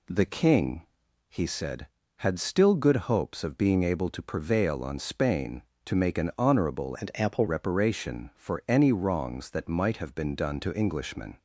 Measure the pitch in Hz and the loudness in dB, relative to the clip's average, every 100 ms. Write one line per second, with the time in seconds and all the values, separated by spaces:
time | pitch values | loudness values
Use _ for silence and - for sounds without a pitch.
0 | - 90 95 - 160 131 65 76 - _ | -2 0 0 4 4 4 2 -4 -12 _
1 | _ _ _ - 85 - 73 64 64 _ | _ _ _ -4 -4 -2 -6 -8 -12 _
2 | _ _ 98 90 - - 202 185 143 131 | _ _ -2 -2 -2 4 4 6 4 2
3 | - 107 73 - 80 69 98 92 87 87 | 2 0 -2 -6 -8 2 4 4 2 0
4 | 90 - - 92 76 110 90 69 65 69 | -2 -4 -6 -6 0 2 2 -2 -4 -6
5 | - - 131 82 64 62 _ _ - 95 | -8 -2 0 0 -4 -10 _ _ -2 2
6 | 90 85 82 - 127 135 78 67 65 64 | 2 0 -4 0 2 4 2 -2 -6 -6
7 | 104 - 107 - 107 80 98 90 110 101 | -10 -2 -2 0 0 0 0 2 2 0
8 | - 60 60 _ - 87 - 127 143 104 | -6 -8 -10 _ -6 -6 2 4 4 4
9 | 95 85 64 64 - 80 - 85 98 110 | 0 0 -2 -8 -6 -8 -2 0 0 -2
10 | 76 73 76 71 78 73 90 101 104 78 | -8 -4 -4 -2 -4 -2 -4 -2 -2 -2
11 | - - 52 - | -6 -10 -12 -14